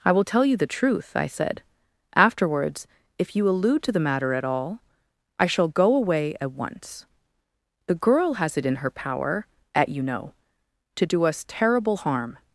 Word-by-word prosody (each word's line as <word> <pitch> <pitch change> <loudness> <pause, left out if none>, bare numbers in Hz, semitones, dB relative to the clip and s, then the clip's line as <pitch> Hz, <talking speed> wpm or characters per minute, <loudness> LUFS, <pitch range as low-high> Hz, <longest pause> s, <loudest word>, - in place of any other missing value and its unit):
"I - - +5
will 195 +2 +5
tell 235 +6 +3
you 265 -2 +3
the - - 0
truth," 260 +2 -1
I - - 0
said. - - -4 0.5
"Afterwards, 170 -10 +3 0.3
if 180 +2 -4
you 205 -1 +3
allude 215 +11 +2
to 250 - 0
the 180 - +1
matter 135 -3 0
at 130 +1 -2
all 130 - -4 0.6
I - - +5
shall 175 -2 +2
go 185 - +4
away 160 - 0
at 135 -1 -4
once. 135 - -10 0.8
The 180 - 0
girl 285 - +3
has 160 - -3
it 140 - -1
in 130 0 0
her 135 -1 -3
power, 135 +12 -4 0.3
at 145 -1 +4
you 135 0 -5
know, 125 -6 -5 0.6
to 190 - +2
do 175 -1 +1
us 160 -1 0
terrible 225 -2 +1
harm. 130 -8 -3
175 Hz, 180 wpm, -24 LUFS, 135-220 Hz, 0.8 s, I